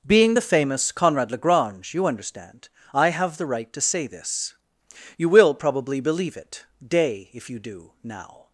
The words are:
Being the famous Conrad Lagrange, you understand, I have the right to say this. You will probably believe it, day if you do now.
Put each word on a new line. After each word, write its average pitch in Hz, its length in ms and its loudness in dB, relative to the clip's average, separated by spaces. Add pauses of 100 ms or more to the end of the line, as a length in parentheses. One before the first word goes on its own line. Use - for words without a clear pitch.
Being 220 300 4
the 233 80 2
famous 143 520 0
Conrad 147 360 2
Lagrange, 123 640 0
you 185 120 -2
understand, 101 640 -8 (240)
I 151 160 2
have 165 280 -4
the 165 100 -6
right 117 260 -6
to 139 80 -8
say 165 240 -2
this. - 480 -10 (640)
You 165 100 0
will 175 280 8
probably 135 440 -2
believe 160 360 -4
it, - 300 -18 (200)
day 120 480 -2
if 123 160 -16
you 120 100 -10
do 95 320 -16 (120)
now. 107 380 -14 (120)